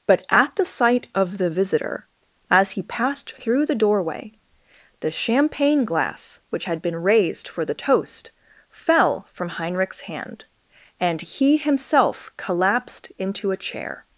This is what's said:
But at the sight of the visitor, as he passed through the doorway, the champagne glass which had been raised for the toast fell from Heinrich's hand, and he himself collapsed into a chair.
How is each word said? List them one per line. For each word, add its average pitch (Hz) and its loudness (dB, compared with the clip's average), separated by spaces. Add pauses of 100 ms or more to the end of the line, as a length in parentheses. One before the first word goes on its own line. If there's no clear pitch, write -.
But 190 4
at 226 4
the 370 0
sight 247 2
of 190 0
the 180 0
visitor, 170 -2 (420)
as 190 4
he 196 -4
passed - -4
through 262 0
the 294 0
doorway, 208 0 (680)
the 156 -2
champagne 285 2
glass - -2
which - -4
had 170 -4
been 170 -2
raised 185 2
for - -6
the 147 -2
toast - -2 (380)
fell 220 2
from 175 -6
Heinrich's 180 -4
hand, - -12 (540)
and 165 0
he 277 2
himself 277 0
collapsed 190 -2
into 196 -4
a 190 -2
chair. - -10 (140)